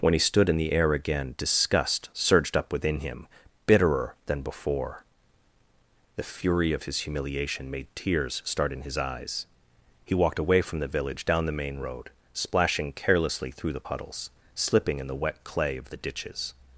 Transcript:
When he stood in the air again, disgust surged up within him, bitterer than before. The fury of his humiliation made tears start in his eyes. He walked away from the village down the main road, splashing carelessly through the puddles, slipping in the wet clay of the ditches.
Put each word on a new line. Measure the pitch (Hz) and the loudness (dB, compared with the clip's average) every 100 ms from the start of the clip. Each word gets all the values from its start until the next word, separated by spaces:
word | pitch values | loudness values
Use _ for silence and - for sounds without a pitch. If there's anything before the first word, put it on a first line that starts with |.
When | 82 | 4
he | 82 | 4
stood | - 104 98 | 4 4 4
in | 80 | 4
the | 78 | 2
air | 78 80 | 2 2
again, | 73 76 73 67 - | 2 0 -2 -4 -6
disgust | - - - 90 - - - | -2 0 2 2 2 -4 -6
surged | - - 90 76 - | -4 4 4 4 -2
up | - | -2
within | 71 78 76 | -4 -2 -2
him, | 69 64 - - _ _ - | -6 -10 -16 -20 _ _ 4
bitterer | 107 87 67 62 - | 6 6 4 -2 -10
than | - 71 | -4 -4
before. | 69 - 76 69 64 - _ _ _ _ _ _ _ _ _ _ _ | -4 -6 -4 -2 -4 -8 _ _ _ _ _ _ _ _ _ _ _
The | - | -10
fury | - - 90 87 82 | -10 -2 0 2 2
of | 73 | 0
his | - 80 | -4 -6
humiliation | - 73 69 69 71 - 67 | -4 -4 -4 -4 -4 -6 -6
made | 67 67 | -8 -10
tears | - 98 80 65 - | -6 0 0 0 -6
start | - - 73 | -6 -2 -2
in | 67 | -2
his | 69 71 | -6 -4
eyes. | 67 62 - - - _ _ _ _ _ | -4 -6 -8 -10 -10 _ _ _ _ _
He | - | -2
walked | 92 85 - | 2 2 2
away | 78 92 | 4 4
from | - 80 | 2 -4
the | 69 | -2
village | 73 69 67 | -2 -2 -2
down | - 82 | 2 2
the | 80 | 2
main | 76 69 69 | -2 -4 -6
road, | 65 62 - _ _ | -8 -8 -12 _ _
splashing | - - 92 87 - 73 | -10 -2 2 2 0 -4
carelessly | - - 90 78 - 67 | -2 4 4 4 -2 -6
through | - 82 | -4 -4
the | 67 | -4
puddles, | - - - - - _ _ | -6 -8 -6 -10 -12 _ _
slipping | - - 110 - 71 | -6 2 2 2 -2
in | 67 | -4
the | 69 | -2
wet | 76 - | -2 -4
clay | - - 73 65 | -6 0 0 -2
of | - | -8
the | - | -8
ditches. | - - - - - - - | -6 -6 -10 -8 -10 -12 -20